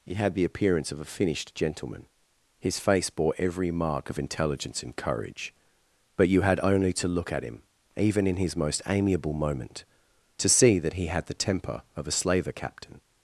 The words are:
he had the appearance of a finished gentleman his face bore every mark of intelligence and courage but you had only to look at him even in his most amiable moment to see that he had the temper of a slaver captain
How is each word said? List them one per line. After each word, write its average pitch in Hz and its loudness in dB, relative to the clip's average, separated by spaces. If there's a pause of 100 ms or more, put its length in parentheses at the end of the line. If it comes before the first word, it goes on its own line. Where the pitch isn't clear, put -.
he 90 -8
had 101 2
the 92 2
appearance 85 2
of 73 -8
a 78 -10
finished - -2
gentleman 76 -4 (520)
his - -2
face 95 2
bore 80 0
every 90 -2
mark 80 -2
of - -6
intelligence 71 -2
and 60 -12
courage 57 -6 (640)
but 92 4
you 95 6
had 92 4
only 95 4
to - -2
look 87 -2
at 67 -4
him 57 -12 (340)
even 101 2
in 92 2
his 87 0
most 76 -2
amiable 92 0
moment 73 -4 (540)
to 101 -2
see 107 6
that 78 -2
he 90 -6
had 80 -4
the 92 -10
temper - -4 (140)
of 73 -8
a - -4
slaver 90 0
captain - -12 (220)